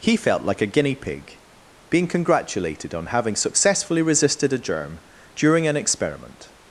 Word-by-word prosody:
He 225 0 +3
felt - - 0
like 100 - -4
a - - +3
guinea 140 +5 +1
pig 70 - -12 0.5
being 170 +2 +2
congratulated 170 - -2
on 85 0 -7
having 115 0 -2
successfully 190 - +2
resisted 150 -2 +2
a 130 - 0
germ 80 - -7 0.3
during 160 +1 +3
an 150 -1 0
experiment. 145 - -4
145 Hz, 150 wpm, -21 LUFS, 110-165 Hz, 0.5 s, He